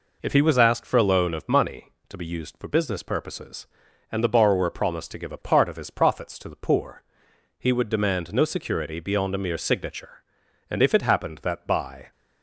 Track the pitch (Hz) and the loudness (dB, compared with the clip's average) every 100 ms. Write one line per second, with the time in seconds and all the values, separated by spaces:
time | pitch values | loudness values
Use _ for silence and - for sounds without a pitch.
0 | _ _ 120 143 156 127 117 117 - 123 | _ _ 0 2 4 4 4 2 0 2
1 | 101 92 87 82 - 135 87 65 _ _ | 4 4 2 -2 0 0 0 -6 _ _
2 | _ 87 85 82 78 _ 90 165 147 95 | _ -10 -6 -6 -6 _ -2 -2 0 -8
3 | - 90 - - 76 - - _ _ _ | -4 -6 -6 -12 -14 -16 -18 _ _ _
4 | _ 110 113 113 107 95 87 - 98 85 | _ -2 2 4 6 4 0 0 -2 -2
5 | - 85 82 76 - 151 98 82 76 - | -8 -10 -10 -10 2 2 2 -4 -12 0
6 | 160 - - - 87 76 - 143 65 - | 0 0 -12 -12 -12 -10 0 0 0 -18
7 | _ _ _ _ _ _ 127 123 110 104 | _ _ _ _ _ _ -2 0 0 0
8 | 104 92 80 107 156 - - 87 76 82 | 0 0 -2 0 0 -2 -2 -4 -2 -6
9 | 82 101 95 98 95 82 - 113 80 - | -2 0 0 -2 -2 -4 -2 -2 -2 -10
10 | - - _ _ _ _ _ 104 135 202 | -16 -20 _ _ _ _ _ 0 2 2
11 | 117 104 85 80 90 85 - 90 67 67 | 2 2 0 -6 -6 -6 -2 -2 -2 -14
12 | 67 _ _ _ | -20 _ _ _